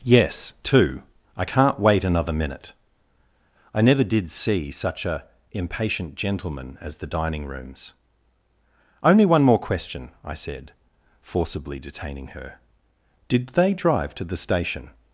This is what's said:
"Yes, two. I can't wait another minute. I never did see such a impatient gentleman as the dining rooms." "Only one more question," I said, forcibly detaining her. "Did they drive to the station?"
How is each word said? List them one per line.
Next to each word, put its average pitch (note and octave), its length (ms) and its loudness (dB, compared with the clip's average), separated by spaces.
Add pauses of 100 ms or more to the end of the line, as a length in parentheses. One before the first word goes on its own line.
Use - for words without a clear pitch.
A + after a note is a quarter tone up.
"Yes, A#2+ 500 4 (100)
two. B2+ 400 4 (340)
I F#2 80 -4
can't C3+ 360 0
wait G2+ 240 4
another E2+ 280 0
minute. D2+ 420 -6 (1000)
I A2 80 0
never C3 220 4
did F#2+ 260 0
see E2+ 420 -2
such - 340 -6
a D#2+ 200 -4 (260)
impatient F#2 640 -6
gentleman D2+ 640 -6
as D#2 180 -12
the D#2 100 -10
dining D#2+ 380 -4
rooms." C2+ 480 -14 (1080)
"Only G3+ 220 8
one D#3+ 180 6
more A#2+ 160 6
question," - 520 -6 (120)
I D2+ 100 -8
said, C2+ 380 -10 (500)
forcibly C#2+ 580 -6
detaining C#2 480 -12
her. - 320 -16 (680)
"Did B2+ 220 0
they F#3+ 240 2
drive B2+ 420 -2
to - 80 -8
the F2 140 -6
station?" E2+ 540 -4 (220)